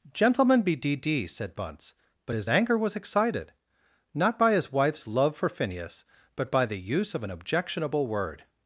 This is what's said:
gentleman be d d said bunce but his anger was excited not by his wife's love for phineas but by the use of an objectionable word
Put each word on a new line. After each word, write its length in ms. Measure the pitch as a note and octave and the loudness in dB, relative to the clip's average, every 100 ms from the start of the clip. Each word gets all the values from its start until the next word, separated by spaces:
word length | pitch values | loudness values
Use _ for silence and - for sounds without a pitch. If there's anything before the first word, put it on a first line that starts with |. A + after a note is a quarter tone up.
| - | -14
gentleman 480 | - A3+ B3 B3+ B3+ | 2 4 6 6 6
be 140 | F#3 | 4
d 200 | D3+ C#3+ | 0 -2
d 320 | C#3+ D3+ D3+ F2+ | -2 0 -2 -4
said 280 | - G2+ | -8 -8
bunce 380 | F#2 F2 D2 - _ _ _ | -6 -10 -10 -20 _ _ _
but 100 | - | -6
his 160 | A2+ G#2 | -4 2
anger 300 | D3 A#3 A3+ | 2 4 0
was 180 | G#3+ | 0
excited 580 | G#3 - G3+ A#3 C3+ - _ _ _ _ _ _ | -4 -2 0 0 -2 -8 _ _ _ _ _ _
not 260 | C#3+ F#3+ A#3 | 0 0 4
by 140 | A3+ | 4
his 200 | G3+ - | 4 2
wife's 340 | C3+ C#3+ D3 A2 | 2 2 0 -4
love 300 | A2+ D3 D3+ | 2 0 0
for 120 | F3 | -4
phineas 560 | - A#2 F2+ E2+ - - _ _ | -2 -4 -4 -10 -12 -16 _ _
but 160 | - B2+ | -8 0
by 140 | C3+ | 0
the 140 | A#2+ G2+ | 0 -4
use 360 | F#2 D3 G#3 | -4 -4 -2
of 80 | C3+ | -6
an 80 | G#2 | -8
objectionable 760 | F2 - D#3+ - F#3 D3+ D3+ B2+ | -10 -4 -4 -2 -6 -2 -2 -2
word 380 | G#2 F2+ D2 _ _ | -2 -4 -6 _ _